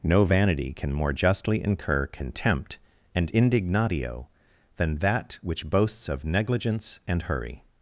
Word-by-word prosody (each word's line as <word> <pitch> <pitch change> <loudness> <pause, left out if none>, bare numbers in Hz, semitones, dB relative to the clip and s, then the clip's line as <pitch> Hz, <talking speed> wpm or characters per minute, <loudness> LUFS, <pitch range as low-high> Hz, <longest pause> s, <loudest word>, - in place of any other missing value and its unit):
No 95 +5 +5
vanity 95 -9 +2
can 70 - -5
more 75 0 0
justly 95 - +2
incur 75 -9 0
contempt 65 - -2 0.3
and 85 -3 0
indignatio 95 - +1 0.5
than 80 -3 0
that - - -1
which 75 - -5
boasts 110 +4 +1
of 70 -1 -5
negligence 110 +5 0
and 85 -2 -1
hurry. - - -6
90 Hz, 130 wpm, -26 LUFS, 75-110 Hz, 0.5 s, No